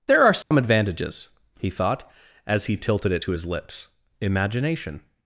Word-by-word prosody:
"There 275 Hz, -, +8 dB
are 220 Hz, -, +9 dB
some 155 Hz, -4 st, +4 dB
advantages," 110 Hz, -8 st, +1 dB, 0.3 s
he -, -, -3 dB
thought -, -, -3 dB, 0.4 s
as 105 Hz, -1 st, +3 dB
he 110 Hz, -, -1 dB
tilted 105 Hz, -1 st, -1 dB
it 90 Hz, -2 st, -1 dB
to 95 Hz, -, -3 dB
his 85 Hz, -1 st, -4 dB
lips, 85 Hz, -1 st, -6 dB, 0.3 s
"imagination." 100 Hz, -, -2 dB
105 Hz, 160 wpm, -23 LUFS, 95-125 Hz, 0.4 s, are